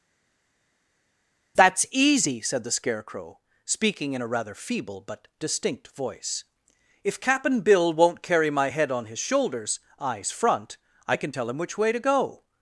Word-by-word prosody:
"That's 185 -1 +7
easy," 260 - +4
said - - -2
the - - -9
Scarecrow, - - -4 0.2
speaking 175 -10 0
in 130 - -5
a 120 - -4
rather 115 -3 -4
feeble 100 - -7
but 105 +2 -14
distinct 155 -1 -3
voice. 440 -1 -6 0.6
"If 400 - -3
Cap'n 265 -1 +1
Bill 175 -5 +5
won't 170 +2 +4
carry 160 -3 +2
my 140 -1 +1
head 150 +1 -1
on 120 -2 -3
his 110 0 -11
shoulders, 230 - -1 0.2
eyes - - -4
front, - - 0 0.3
I - - +2
can - - -5
tell 120 -1 -5
him 135 - -8
which 175 +2 -6
way 220 +1 +2
to 240 - -3
go." 270 +2 0
170 Hz, 155 wpm, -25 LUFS, -, 0.6 s, That's